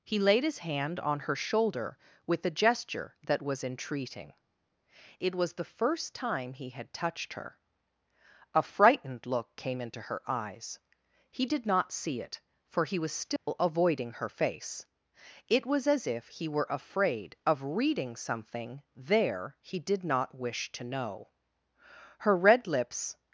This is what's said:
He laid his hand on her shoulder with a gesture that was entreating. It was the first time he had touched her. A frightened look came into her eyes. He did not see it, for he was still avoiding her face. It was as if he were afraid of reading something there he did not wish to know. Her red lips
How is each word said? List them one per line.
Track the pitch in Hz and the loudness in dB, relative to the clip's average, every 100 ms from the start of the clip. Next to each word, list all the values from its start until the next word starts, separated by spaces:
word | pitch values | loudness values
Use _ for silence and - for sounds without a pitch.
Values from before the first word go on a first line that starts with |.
He | - 214 | -2 2
laid | 196 220 | 6 4
his | 302 - | 2 -4
hand | 170 143 147 175 | -4 -2 -2 -2
on | 147 147 | -2 -2
her | 135 | -2
shoulder | 139 - 220 226 127 107 - - - | -4 0 2 2 -2 -6 -8 -20 -14
with | - 170 | -2 0
a | 180 | 0
gesture | 156 220 240 - 104 73 _ | 4 4 2 -4 -8 -8 _
that | - 147 | -2 -2
was | 143 135 | 0 -4
entreating. | 127 127 - 143 127 - 147 - _ _ _ _ _ - - - | -4 -6 -6 -6 -6 -10 -16 -20 _ _ _ _ _ -20 -20 -4
It | 180 | -4
was | 180 175 | 0 -2
the | - | -2
first | 160 - 247 330 - | -10 0 0 0 -6
time | - 247 156 127 | -6 -4 -4 -4
he | 131 127 | -8 -10
had | 123 - | -10 -12
touched | - 170 - - | -4 -4 -4 -10
her. | - - _ _ _ _ _ _ _ _ - - | -10 -12 _ _ _ _ _ _ _ _ -20 0
A | 160 | 0
frightened | - - 208 285 135 123 | 0 6 8 8 -4 -8
look | 123 123 - | -2 -2 -4
came | - 131 127 | -8 -4 -4
into | 117 117 | -6 -10
her | - 117 - | -6 -6 -2
eyes. | 127 107 101 - - _ _ _ _ _ | -4 -4 -10 -14 -14 _ _ _ _ _
He | - | -6
did | 254 294 | -2 -2
not | 220 185 - | 2 0 0
see | - - 123 | -6 -4 -4
it, | - - _ _ _ | -6 -12 _ _ _
for | - | -2
he | 160 185 | 0 -2
was | 156 | -2
still | - - 285 - - | -6 -6 -4 -4 0
avoiding | 170 156 175 147 120 | 0 4 2 2 -4
her | - 110 | -6 -8
face. | - 143 85 - - - _ _ _ - - _ | 0 -2 -2 -12 -14 -16 _ _ _ -20 -20 _
It | 247 | 2
was | 247 285 285 | 4 0 2
as | 285 139 | 2 0
if | 117 - | -4 -6
he | - 160 | -8 -2
were | 147 - | 0 0
afraid | 135 - 196 196 117 92 - | -4 -4 0 2 0 -8 -2
of | - 143 | 0 2
reading | 139 175 285 240 127 | 0 0 0 0 -4
something | 113 - 117 107 120 117 139 _ | -8 -6 -6 -6 -8 -8 -12 _
there | - 131 214 165 92 107 _ | -20 2 2 4 -2 -8 _
he | - 185 | -8 -8
did | 147 196 | -2 -2
not | 180 131 - 131 | 2 0 0 -4
wish | 123 - - | -6 -6 -8
to | - | -8
know. | 123 135 117 101 113 _ _ _ _ _ - - - - | -6 -4 -4 -8 -14 _ _ _ _ _ -20 -20 -20 0
Her | 214 185 | 4 8
red | 190 247 185 | 10 8 6
lips | 139 123 - - - _ | 0 0 -6 -10 -12 _